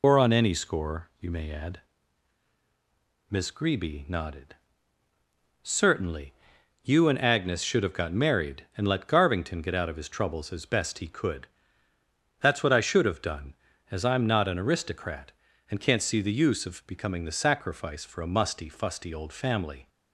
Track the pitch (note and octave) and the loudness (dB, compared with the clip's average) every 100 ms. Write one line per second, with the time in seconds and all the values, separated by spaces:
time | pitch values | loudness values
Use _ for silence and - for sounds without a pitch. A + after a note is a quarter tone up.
0 | C#3 C#3 A#2+ A#2 A2+ E2+ - D#2+ D2+ E2 | 8 8 8 6 4 0 -2 -4 -4 -6
1 | E2 _ F2 E2+ D#2 D2+ D#2+ F#2 _ _ | -10 _ -6 -6 -6 -8 -8 -12 _ _
2 | _ _ _ _ _ _ _ _ _ _ | _ _ _ _ _ _ _ _ _ _
3 | _ _ _ G2+ F#2 - D#3+ B2+ E2 D2 | _ _ _ -4 -4 -4 -2 -2 -4 -8
4 | C#2 E2+ D#2 C#2 C2+ - _ _ _ _ | -6 -4 -4 -10 -20 -20 _ _ _ _
5 | _ _ _ _ _ _ - - G3+ D#3+ | _ _ _ _ _ _ -6 2 4 4
6 | F2+ D#2 C#2+ _ _ _ _ _ - D3+ | 0 -4 -10 _ _ _ _ _ 2 4
7 | E3 C3 B2 A2+ F2+ F2 - A#2+ G2 - | 4 4 4 2 0 -4 0 0 0 -2
8 | E2 F#2 D#3 A2 D2 C#2 - - G2+ G2 | -2 0 2 2 -2 -8 -14 -2 0 0
9 | - D#3 F3+ G2+ E2 F2 E2 F2+ E2+ D#2 | 2 4 4 2 -2 -6 -2 -2 -2 -6
10 | D2 - F#2+ D#2+ D2+ F2 - A2+ E2 - | -10 -4 -4 -4 -8 -12 -4 -2 -2 -8
11 | D#2+ - G2 C#2 - _ _ _ _ _ | -12 -6 -6 -6 -12 _ _ _ _ _
12 | _ _ _ _ C#3 - C#3+ C3 C#3 G3 | _ _ _ _ 2 2 4 4 4 4
13 | A2+ E2+ E2+ D2 C#2 - _ _ _ F#2+ | 2 -2 -6 -8 -12 -18 _ _ _ -2
14 | A#2+ B2+ A2 A2 G2 F2+ G#2+ E3 - E2 | 0 2 4 4 2 0 0 -2 -4 -10
15 | F2 D2 - _ _ _ _ G#2 - A#2 | -8 -10 -14 _ _ _ _ -2 2 2
16 | - A2+ G2+ A2+ D#3+ G#2+ F#2 F2+ - F#2 | 2 0 0 2 2 2 -6 -12 -14 -8
17 | G#2 F2+ E2 - D3 C#3+ - - D#2 D2+ | -6 -4 -6 0 0 0 -4 -8 -10 -10
18 | - - E2 G2 G2+ - D#2 - E2+ - | -12 -8 -2 0 0 -4 -12 -6 -6 -6
19 | F2 D#2 D#2 - C3 A2 D#2+ C#2 - _ | -10 -10 -10 -6 -2 -2 -4 -12 -18 _
20 | _ | _